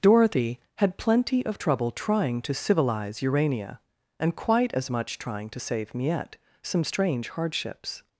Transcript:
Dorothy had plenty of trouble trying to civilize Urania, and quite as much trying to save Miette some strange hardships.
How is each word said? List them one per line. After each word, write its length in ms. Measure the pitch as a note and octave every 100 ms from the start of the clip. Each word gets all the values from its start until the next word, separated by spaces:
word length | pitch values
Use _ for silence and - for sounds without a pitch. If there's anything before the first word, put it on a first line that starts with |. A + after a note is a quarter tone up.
Dorothy 580 | F#3+ A#3 A3 C3+ A#2 A#2+ _ -
had 200 | G3 -
plenty 480 | - A#3 B3 B3+
of 140 | A#3 G3+
trouble 340 | - B2+ A#2+
trying 500 | - - G#3+ C#3+ A#2+
to 100 | -
civilize 680 | C#3 - E3+ C3 G#2+ G#2 G#2+
Urania, 600 | C3 C#3+ D3+ B2 G2+ A#2+ _ _ _ _
and 160 | D#3+
quite 400 | - - A3+ B3+
as 160 | - B2+
much 300 | A#2+ A#2 -
trying 320 | - G#2 G#2+
to 100 | B2+
save 360 | - A#2 G#2+
Miette 420 | B2 C3+ E3 - - _ _
some 220 | - F3+
strange 460 | D#3 - F#3+ B2+ A#2
hardships. 720 | - E3 - A2 - - - _